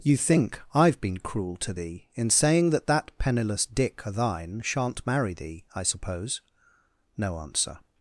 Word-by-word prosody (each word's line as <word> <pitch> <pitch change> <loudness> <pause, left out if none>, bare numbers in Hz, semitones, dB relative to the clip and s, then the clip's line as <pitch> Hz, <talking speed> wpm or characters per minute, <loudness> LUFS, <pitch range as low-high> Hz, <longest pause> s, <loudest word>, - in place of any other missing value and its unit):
"You 145 -1 +5
think 165 +5 +3
I've 155 -1 +6
been 95 -3 -3
cruel 90 -2 -6
to 100 - -4
thee 85 -1 -10
in 115 -1 -2
saying 165 +8 +6
that 150 - 0
that 150 0 +2
penniless 115 -6 0
Dick 130 -1 -2
o' 105 - -5
thine 105 -2 -3
sha'n't 125 +2 -2
marry 125 -7 0
thee, 80 +2 -13
I 95 - -6
suppose?" 95 -3 -2 0.7
No 95 -6 -4
answer. 75 -2 -1
110 Hz, 165 wpm, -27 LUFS, 90-135 Hz, 0.7 s, I've